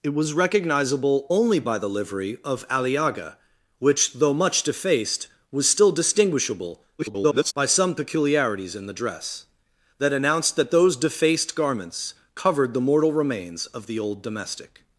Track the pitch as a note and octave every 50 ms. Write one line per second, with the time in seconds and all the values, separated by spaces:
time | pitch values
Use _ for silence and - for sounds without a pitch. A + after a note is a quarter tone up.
0 | - D3 C#3+ D3 D#3 D3+ D3 D#3+ F3+ F3+ G#3 G#3 F3 E3 D3 C#3+ C#3 B2 C#3+ C3+
1 | B2+ C#3 C#3 C3+ - - F3 G3+ A#3 A#3 G#3 D#3 - A#2+ A2+ G#2 G2+ G2+ G2 G2+
2 | G2+ F2 G2 G2 F#2+ G2 A#2 - - C#3+ C3+ A#2 - - C3 C3 B2+ B2+ C3 C#3+
3 | D#3 D3 G2+ G2+ E2 D#2 - _ _ _ _ _ _ _ _ _ B2 C#3+ C#3+ -
4 | - - - B2 D3+ D3 C#3 D3+ F#3 F3+ - - - D3+ C#3+ - - F#3+ E3 B2
5 | G#2+ - - - - - _ _ _ _ - C#3 C3+ - - G3 G#3 G3 E3 D#3+
6 | E3 - - G#3 G#3 F#3+ D#3 C3 - - A2 F2 F2+ F2 E2 _ _ _ _ -
7 | - G#2+ G#2 - - D3+ C#3 - D3+ - - C#3+ C#3 C3 - - F#3+ F#3 E3+ D3+
8 | C#3+ - - D#3+ D3 C#3+ D3 D3 C3+ A2+ G#2 G2 F#2+ F2+ F#2 G#2 G2 G2+ F#2+ G2+
9 | A#2+ A2+ F2 D#2 - - - - - _ _ _ _ _ _ _ _ _ _ _
10 | C#3 C#3+ C#3 C3+ C3+ D3 D#3 E3 D#3 - - - C#3+ - F3 E3+ F3+ F#3 D#3+ B2
11 | D#3+ D3+ - - E3 D#3+ D#3+ D#3 - - - - D3+ C#3 C3 G#2+ F2+ E2+ - -
12 | - - - _ _ _ _ - - F#3+ E3 C#3+ C3+ B2 A2+ C3 B2+ C3+ C#3+ D#3
13 | D3+ D#3+ D3 D#3 D3 C#3 B2 G2+ F2 F2 E2+ E2 - - - B2 G2+ G#2 A2+ A2
14 | G#2+ G#2 G#2 G2 - A#2+ G#2+ G#2+ F#2 - - - - - _ - _ _ _